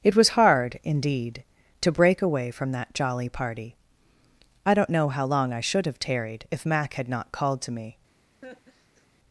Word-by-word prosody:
It 210 0 +5
was 225 -1 +9
hard, 135 - +5
indeed, 135 -4 -3 0.4
to 175 +1 +3
break 175 +4 +5
away 140 -10 -1
from 135 +2 -5
that 125 -1 -7
jolly 125 -3 -3
party; 115 -2 -8 0.9
I 200 - +6
don't 205 -1 +2
know 160 -3 +2
how 135 0 -2
long 135 -2 0
I 115 - -6
should 195 +10 0
have 145 -6 -5
tarried 120 -2 -4
if 165 -3 -6
Mac 155 -3 -1
had 135 -2 -5
not 125 -2 -6
called 135 -2 -2
to - - -6
me. 115 0 -11
135 Hz, 175 wpm, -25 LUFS, 125-160 Hz, 0.9 s, was